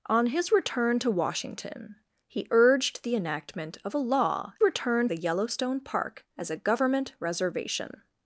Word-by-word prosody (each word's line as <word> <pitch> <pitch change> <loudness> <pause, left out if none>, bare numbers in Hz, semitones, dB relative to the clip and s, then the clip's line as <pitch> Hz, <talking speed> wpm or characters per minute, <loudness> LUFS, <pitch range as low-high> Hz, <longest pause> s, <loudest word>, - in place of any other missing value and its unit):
On 230 +2 +4
his 345 - -1
return 240 - +3
to 240 -1 +1
Washington 220 - -5 0.3
he - - -6
urged 255 +4 +5
the 240 0 -1
enactment 160 -3 -5
of 200 - -7
a 290 - 0
law 265 0 0
return 240 - +3
the 165 -8 -2
Yellowstone 230 +10 -1
Park 270 - -5
as - - -7
a 160 - -3
government 260 +8 +1
reservation. 170 +1 -3
235 Hz, 145 wpm, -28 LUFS, 185-265 Hz, 0.3 s, urged